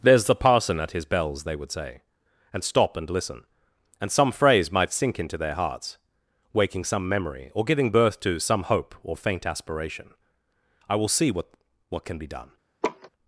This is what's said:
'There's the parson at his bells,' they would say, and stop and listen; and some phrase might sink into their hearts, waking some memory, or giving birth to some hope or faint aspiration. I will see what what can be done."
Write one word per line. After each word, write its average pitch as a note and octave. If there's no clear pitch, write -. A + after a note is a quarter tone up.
'There's B2+
the B2+
parson A#2
at D#2
his E2
bells,' D2+
they D#2+
would C#2+
say, C#2
and F#2+
stop -
and E2
listen; E2+
and G2+
some C#3
phrase G#2+
might F#2
sink -
into E2
their D#2
hearts, D2+
waking G2
some F#2+
memory, D#2
or G#2+
giving C#3
birth A2
to F2
some G2+
hope F#2
or E2
faint F#2+
aspiration. D#2+
I G2+
will G#2+
see D#3
what F2
what E2
can E2+
be D2+
done." C2+